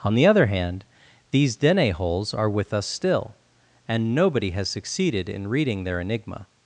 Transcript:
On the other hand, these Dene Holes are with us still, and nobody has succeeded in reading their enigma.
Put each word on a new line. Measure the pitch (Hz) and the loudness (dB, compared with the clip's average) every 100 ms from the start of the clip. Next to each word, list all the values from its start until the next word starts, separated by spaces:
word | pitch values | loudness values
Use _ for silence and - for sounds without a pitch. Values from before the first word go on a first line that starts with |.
On | 104 | 2
the | 113 | 4
other | 175 214 117 | 6 6 4
hand, | 95 87 92 - _ - _ _ | 2 -2 -6 -12 _ -20 _ _
these | 135 143 | 2 2
Dene | 110 143 190 127 | 2 2 4 2
Holes | 82 87 87 104 | 0 -2 -2 -2
are | - 110 | -2 0
with | 104 98 | 0 -2
us | 104 - | -4 -4
still, | - 185 143 127 - _ _ _ _ - | -4 0 0 -4 -16 _ _ _ _ -4
and | 113 113 | -2 0
nobody | 131 190 127 101 | 2 2 2 -2
has | 90 95 | -4 -4
succeeded | 107 - - 185 104 92 | -6 -8 -2 -2 -2 -6
in | 101 98 | -8 -4
reading | 131 139 101 | -2 -2 -2
their | 92 87 | -4 -4
enigma. | 90 113 101 98 98 _ | -4 -6 -6 -14 -16 _